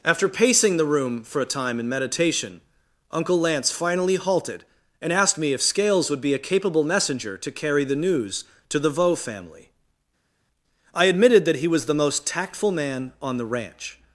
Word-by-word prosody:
After 165 +4 +3
pacing 225 -2 +4
the 160 - +2
room 135 -6 -1
for 110 - -5
a - - -3
time 125 -4 -3
in 115 - -6
meditation, 130 - -2 0.5
Uncle 170 +3 0
Lance 155 -6 +1
finally 180 +2 0
halted 185 -3 -3 0.4
and 165 +1 -3
asked 200 +1 +4
me 150 -3 -1
if 130 - -4
Scales 200 -6 +2
would 145 -3 -4
be 140 +1 0
a 135 - -2
capable 185 +1 0
messenger 145 - -1
to 145 - -9
carry 145 -1 -1
the 140 0 -2
news 115 - -2 0.3
to 150 - -1
the 155 +1 +1
Vaux 175 +2 +1
family. 100 -9 -12 1.2
I 175 +1 +4
admitted 200 +2 +6
that 165 - +1
he 170 - -1
was 165 -3 0
the 150 - 0
most 145 0 0
tactful 180 +5 -2
man 135 -5 -5
on 130 -2 -5
the 120 - -5
ranch. 115 -6 -8
155 Hz, 180 wpm, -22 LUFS, 130-180 Hz, 1.2 s, admitted